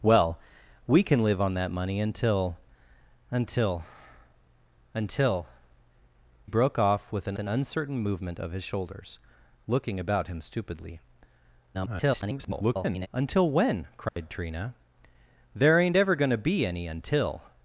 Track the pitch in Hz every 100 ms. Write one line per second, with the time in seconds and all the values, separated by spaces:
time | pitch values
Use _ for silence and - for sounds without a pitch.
0 | 107 113 82 82 - - - - - 156
1 | 202 131 110 95 98 92 92 92 92 98
2 | 107 - 117 101 92 85 - - - -
3 | - _ _ 123 113 - 107 85 78 -
4 | - - - _ _ _ _ _ _ 110
5 | 107 - 135 92 80 - _ _ _ _
6 | _ _ _ _ - 110 135 - 101 101
7 | - 101 101 98 104 120 139 160 143 135
8 | 104 92 90 85 85 90 - 101 87 -
9 | - - _ _ _ _ - 127 - 95
10 | 87 101 87 85 - - - 80 85 82
11 | _ _ - _ _ - _ 95 95 101
12 | 143 123 101 135 - - 104 127 233 175
13 | - 123 139 190 175 139 247 107 71 -
14 | - - 80 - 85 82 113 - _ _
15 | - _ _ _ _ 104 143 165 180 175
16 | 196 156 139 117 104 196 101 87 87 80
17 | - 147 95 78 - _